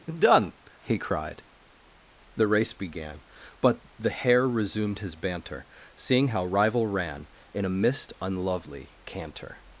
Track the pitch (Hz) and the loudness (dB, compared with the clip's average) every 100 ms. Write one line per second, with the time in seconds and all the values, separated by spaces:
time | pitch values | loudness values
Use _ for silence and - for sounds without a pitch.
0 | - 160 220 196 90 - - - - 110 | -10 2 6 6 4 -8 -20 -20 -4 -2
1 | - 82 76 78 - _ - _ - - | 0 -4 -4 -12 -20 _ -20 _ -20 -20
2 | - - - - 107 104 113 - 92 80 | -20 -20 -16 0 2 4 2 -2 -8 -8
3 | 76 73 - - - - 127 120 - - | -10 -14 -18 -20 -20 2 2 2 -8 -4
4 | 110 - 127 123 131 117 101 107 104 101 | -4 0 4 4 4 0 0 -2 -2 -4
5 | 101 80 95 87 - 69 - - - - | -8 -6 -6 -6 -8 -14 -14 -20 -20 -8
6 | - 127 135 110 90 98 107 117 110 98 | 2 2 2 0 0 2 4 2 0 0
7 | 85 73 80 - - - 95 95 113 135 | -2 -8 -14 -20 -10 -4 -2 2 2 0
8 | - - 95 92 92 92 76 71 67 - | -6 -6 -6 -2 -2 -4 -6 -14 -16 -20
9 | - 95 80 - - - - - | -14 -10 -10 -12 -14 -16 -20 -20